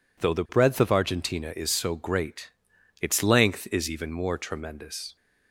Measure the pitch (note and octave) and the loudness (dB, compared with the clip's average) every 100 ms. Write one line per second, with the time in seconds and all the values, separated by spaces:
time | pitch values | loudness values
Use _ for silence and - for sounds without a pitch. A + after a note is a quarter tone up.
0 | _ _ F2+ E2+ F2 A#2+ C3 C3 A#2 G2 | _ _ 0 0 2 4 4 4 4 4
1 | F#2+ F2+ - F2 D#2 E2 D#2 - F#2 E2 | 2 -2 -4 -6 -6 -6 -4 -2 -2 -4
2 | E2 F#2 D2+ - - _ _ _ _ _ | -2 0 -2 -8 -18 _ _ _ _ _
3 | E2 - G2+ A#2+ G#2+ F2 - F#2 E2 D#2+ | -4 0 4 6 6 2 -4 -4 -2 -6
4 | D#2+ E2 F#2 F2 - D#2 D#2+ D2+ D2+ - | -6 -4 -2 -2 -6 -8 -10 -12 -12 -12
5 | - - _ _ _ | -12 -16 _ _ _